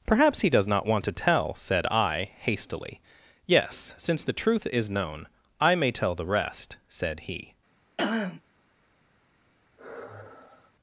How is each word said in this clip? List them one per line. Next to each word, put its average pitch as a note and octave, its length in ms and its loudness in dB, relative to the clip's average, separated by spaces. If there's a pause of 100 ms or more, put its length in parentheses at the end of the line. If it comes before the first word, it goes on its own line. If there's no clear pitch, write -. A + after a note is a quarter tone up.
"Perhaps C#4 360 4
he F#3 80 2
does A2 160 6
not G2+ 220 0
want G#2+ 180 2
to G#2 60 0
tell," F#2 420 2
said - 320 0
I, F#2+ 540 0
hastily. - 600 -6 (440)
"Yes; - 540 0
since - 240 0
the - 100 -2
truth - 360 0
is A2+ 220 0
known, E2 380 -4 (320)
I E3+ 160 6
may C#3 160 2
tell F2+ 240 0
the E2 100 -4
rest," F#2 520 -2 (100)
said D#2+ 400 -6
he. - 280 -10 (3250)